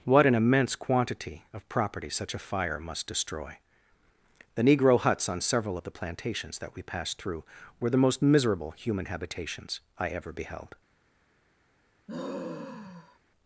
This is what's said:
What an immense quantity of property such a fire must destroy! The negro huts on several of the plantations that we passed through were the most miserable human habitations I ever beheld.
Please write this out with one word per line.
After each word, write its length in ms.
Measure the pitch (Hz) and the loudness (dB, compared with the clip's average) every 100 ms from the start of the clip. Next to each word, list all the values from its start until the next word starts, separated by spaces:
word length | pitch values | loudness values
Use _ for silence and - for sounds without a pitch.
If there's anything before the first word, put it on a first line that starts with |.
What 220 | - 135 | 6 6
an 80 | 143 | 8
immense 420 | 120 117 135 123 | 6 6 4 2
quantity 680 | - - 127 120 113 - 78 _ | -4 0 0 0 -6 -10 -14 _
of 140 | 107 _ | -16 _
property 400 | 127 104 92 78 | -2 -2 -4 -8
such 240 | - 98 | -6 -6
a 60 | 98 | -8
fire 400 | - 98 87 76 | -6 -4 -2 -4
must 260 | 82 76 | -8 -10
destroy! 520 | - - - 78 69 - _ _ _ _ _ _ _ _ _ | -6 -6 -4 -8 -10 -14 _ _ _ _ _ _ _ _ _
The 80 | - | 4
negro 360 | 120 147 131 120 | 6 6 6 6
huts 300 | 131 101 - | 4 0 -2
on 120 | 90 | -4
several 360 | - 123 107 | -2 -2 -2
of 80 | 90 | -6
the 80 | 95 | -8
plantations 680 | - 85 85 120 104 78 - | -10 -10 -6 -6 -6 -8 -12
that 140 | 82 | -12
we 100 | - | -12
passed 380 | - 92 78 - | -8 -8 -8 -8
through 220 | 98 80 - - - _ | -6 -8 -10 -20 -20 _
were 80 | 120 | 2
the 80 | 127 | 4
most 260 | 131 127 | 4 6
miserable 480 | 143 147 123 92 78 | 6 6 6 0 -4
human 360 | - 120 101 90 | -6 -4 -4 -4
habitations 720 | 87 87 - 82 - 87 - _ - | -8 -6 -8 -8 -10 -12 -14 _ -6
I 120 | 87 | -4
ever 220 | 85 82 | -4 -8
beheld. 440 | 78 82 82 - - _ _ _ _ _ _ _ _ _ _ _ _ - 240 269 269 165 165 262 240 196 175 - _ _ _ | -10 -10 -10 -14 -20 _ _ _ _ _ _ _ _ _ _ _ _ -14 -10 -8 -8 -8 -10 -12 -14 -14 -18 -20 _ _ _